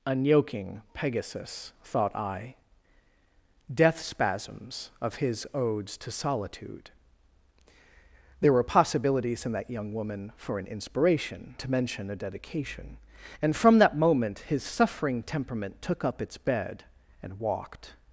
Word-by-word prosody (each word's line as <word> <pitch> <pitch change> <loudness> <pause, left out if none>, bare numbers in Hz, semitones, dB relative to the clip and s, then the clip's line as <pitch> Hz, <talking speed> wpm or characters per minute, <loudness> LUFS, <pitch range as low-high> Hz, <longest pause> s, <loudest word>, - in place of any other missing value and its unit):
Unyoking 130 -7 +2
Pegasus, - - -5
thought 100 - 0
I. 105 +5 -6 1.2
Death 160 +3 +5
spasms 160 - -4
of - - -4
his 120 -6 -2
Odes 110 -6 -2
to - - -11
Solitude! - - -5 1.5
There 145 - +7
were 125 -2 +6
possibilities 135 - +3
in 125 - -2
that 110 - -5
young 105 -4 -7
woman 105 -2 -6
for - - -5
an 95 - -7
inspiration, 130 - 0
to 130 -1 -6
mention 125 -5 -1
a 100 - -6
dedication, 100 - -8 0.4
and 155 0 +2
from 225 -1 +9
that 195 -8 +7
moment 130 - +3
his 145 -4 -1
suffering 145 - +1
temperament 120 -10 -6
took - - -3
up - - -1
its - - -8
bed - - -3 0.4
and 95 +3 -13
walked. 105 -8 -5
125 Hz, 125 wpm, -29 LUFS, 105-150 Hz, 1.5 s, from